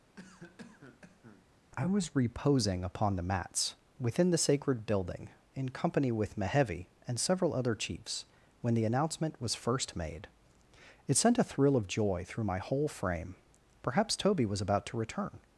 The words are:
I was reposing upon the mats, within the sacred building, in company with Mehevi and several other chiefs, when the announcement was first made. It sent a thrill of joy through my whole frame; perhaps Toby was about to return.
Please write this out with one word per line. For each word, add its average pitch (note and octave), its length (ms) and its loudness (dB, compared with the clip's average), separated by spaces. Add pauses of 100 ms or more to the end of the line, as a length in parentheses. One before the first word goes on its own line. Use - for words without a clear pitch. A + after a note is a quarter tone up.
(1800)
I C3 100 0
was F#3+ 280 0
reposing A#2 680 2
upon G2+ 320 0
the F2 80 -4
mats, - 500 -2 (240)
within F3 320 2
the E3 80 4
sacred C#3 480 2
building, G2 440 -2 (260)
in C3 140 -4
company C#3+ 420 0
with G#2+ 240 -2
Mehevi G2 500 0 (220)
and B2 100 -4
several F#3 340 0
other B2 220 0
chiefs, - 520 -8 (360)
when A#2+ 140 2
the A2+ 80 4
announcement C#3 580 -2
was A#2+ 140 -2
first - 400 -2
made. E2 320 -8 (800)
It C#3 80 2
sent A#3 220 4
a - 60 2
thrill C#3 320 4
of G#2 120 0
joy F#2+ 400 0
through - 160 -4
my F#2 160 0
whole C#3+ 280 -2
frame; F2 460 -4 (480)
perhaps E3 340 0
Toby F#3+ 300 2
was G2+ 160 -2
about G2+ 240 2
to - 120 -6
return. D#3+ 420 -6 (180)